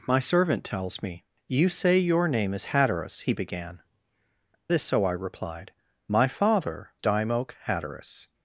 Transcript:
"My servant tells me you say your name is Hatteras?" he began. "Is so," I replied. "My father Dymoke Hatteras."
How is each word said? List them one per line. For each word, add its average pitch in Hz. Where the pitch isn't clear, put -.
"My 127
servant 175
tells 95
me 87
you 151
say 180
your 175
name 110
is 98
Hatteras?" 107
he 120
began. 87
"Is 165
so," 113
I 90
replied. 87
"My 113
father 160
Dymoke 110
Hatteras." -